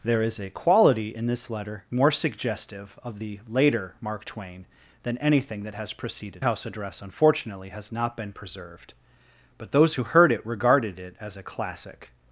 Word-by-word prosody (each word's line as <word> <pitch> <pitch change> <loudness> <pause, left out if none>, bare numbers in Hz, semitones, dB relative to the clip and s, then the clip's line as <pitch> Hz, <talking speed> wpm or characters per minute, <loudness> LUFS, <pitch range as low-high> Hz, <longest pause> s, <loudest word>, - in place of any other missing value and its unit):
There 115 -1 +2
is 115 0 -2
a 95 -1 -7
quality 125 - +4
in 115 +1 -4
this 120 0 -3
letter 105 -1 -7
more 130 +4 +5
suggestive 110 -9 -3
of 120 -4 -10
the 105 -1 -9
later 115 -7 +2
Mark 110 -2 -7
Twain 95 -4 -12 0.4
than 120 0 -3
anything 135 -8 +1
that 105 -1 -10
has - - -6
preceded - - -7
House - - 0
address, 100 -5 -8
unfortunately, 100 -3 +1
has 105 +2 -10
not 120 +1 -3
been 110 -3 -8
preserved, 90 -4 -13 0.6
but - - -14
those 155 +3 +6
who 125 - -2
heard 170 +9 +8
it - - -1
regarded 115 -3 +2
it 90 0 -13
as 105 -2 -9
a 95 - -13
classic. 60 - -9
110 Hz, 175 wpm, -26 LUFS, 100-125 Hz, 0.6 s, heard